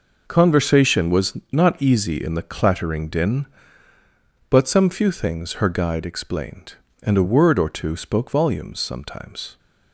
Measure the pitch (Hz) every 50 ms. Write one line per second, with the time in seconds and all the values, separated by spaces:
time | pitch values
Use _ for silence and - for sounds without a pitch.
0 | _ _ _ _ _ _ - 170 175 180 151 147 - - - 139 139 - - 104
1 | 82 85 87 92 95 - - - _ _ - 147 180 175 - - 139 135 127 110
2 | 101 107 76 - - 80 80 82 - _ - - - 101 90 - 87 82 80 78
3 | 78 78 78 82 85 98 120 139 143 _ _ _ _ _ _ _ _ _ _ _
4 | _ _ _ _ _ _ _ _ _ _ - 131 135 - - 196 190 180 - -
5 | 214 202 175 - - 95 82 82 85 - - - 110 92 87 - 87 85 82 80
6 | 80 87 - - - _ 90 80 67 - - - _ - - _ _ _ _ _
7 | - 110 104 98 90 90 110 139 170 170 143 95 82 78 - - - 80 80 -
8 | - _ - 107 127 - - 143 165 151 98 82 69 53 - - - - 64 64
9 | 71 - - - - - - - - - - _ _ _ _ _ _ _